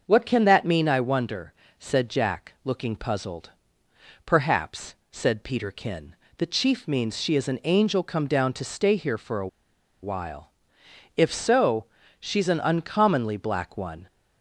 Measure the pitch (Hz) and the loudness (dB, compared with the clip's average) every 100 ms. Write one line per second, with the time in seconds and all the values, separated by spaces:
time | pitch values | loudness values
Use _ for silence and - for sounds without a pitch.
0 | - 220 226 240 202 190 170 165 156 131 | 4 2 4 4 6 6 4 2 4 2
1 | 123 135 113 104 82 _ _ _ - 135 | 2 0 -2 -6 -10 _ _ _ 0 0
2 | 120 135 107 87 - _ 135 127 120 107 | 2 0 0 -2 -10 _ -6 -4 -4 -4
3 | - 104 101 85 - _ _ _ _ _ | -4 -4 -6 -12 -14 _ _ _ _ _
4 | - - - 165 139 107 78 - - - | -20 -20 0 2 4 0 -2 -14 -18 -20
5 | _ - 131 110 - 127 101 - 120 85 | _ -2 -2 -2 -4 -6 -6 -10 -10 -10
6 | 73 - _ - 170 - 262 247 - 135 | -12 -20 _ -8 -6 -2 0 -2 -2 -2
7 | 113 - - 147 135 131 160 190 214 196 | -2 -4 0 0 0 -4 0 2 2 0
8 | - 165 143 143 131 - 127 - 202 208 | -2 -4 0 0 0 -2 -10 0 0 2
9 | 147 110 - 110 95 _ _ _ _ _ | -2 -6 -6 -6 -6 _ _ _ _ _
10 | 98 95 85 71 - _ _ _ - - | -8 -6 -6 -12 -16 _ _ _ -20 -20
11 | - - 165 - - 254 180 110 - _ | -8 0 0 0 2 4 4 0 -6 _
12 | _ _ - 208 180 165 - 170 - - | _ _ -4 -2 0 0 2 0 -2 2
13 | 214 147 110 104 110 95 87 - 90 80 | 4 4 0 -4 -2 -4 -4 -8 -8 -10
14 | 92 _ _ _ | -18 _ _ _